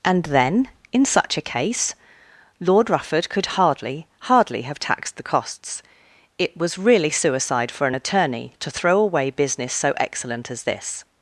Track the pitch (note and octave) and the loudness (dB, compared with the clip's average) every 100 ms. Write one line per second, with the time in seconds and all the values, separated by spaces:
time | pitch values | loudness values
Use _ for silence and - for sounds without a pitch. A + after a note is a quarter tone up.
0 | F#3 F#3 D#3+ C#3+ B2+ G#3 C4 - _ B3 | 2 2 2 2 4 2 0 -6 _ 2
1 | C#4 F#3+ - - - A#2+ E3 A#3+ - - | 4 2 0 -6 -6 -4 -4 -2 -6 -6
2 | _ - - - _ _ F3+ G3 A3+ D#3+ | _ -20 -20 -20 _ _ 4 4 4 0
3 | - D#3 - G3+ - - F3 C#3 A#2 C#3+ | 0 -2 -2 -4 -2 2 2 2 -6 -10
4 | - _ - B3+ - A2+ A#2+ C#3+ - - | -12 _ 2 4 4 -2 -8 -8 -2 -2
5 | - - - C#3+ - - - - _ _ | -2 -12 -2 -2 -2 -14 -12 -14 _ _
6 | _ _ _ - F3+ - E3+ - G3+ A3+ | _ _ _ -4 -4 -2 -6 0 4 4
7 | D3+ - E3 C3 - B2+ A#2+ - C#3 C3+ | 4 0 0 0 0 -2 -2 -2 -2 -2
8 | - G3 D#3+ A#2+ B2 _ D3+ - F3 F#3+ | 0 0 0 -2 -8 _ -10 -2 2 4
9 | G#3+ E3 C3+ - C#3 - B2+ - C#3+ - | 2 0 -2 0 -2 -2 -6 0 0 0
10 | - - B2 A#2 A#2+ B2 - G2+ - - | -4 -4 -8 -8 -8 -6 -4 -4 -8 -12
11 | - _ | -16 _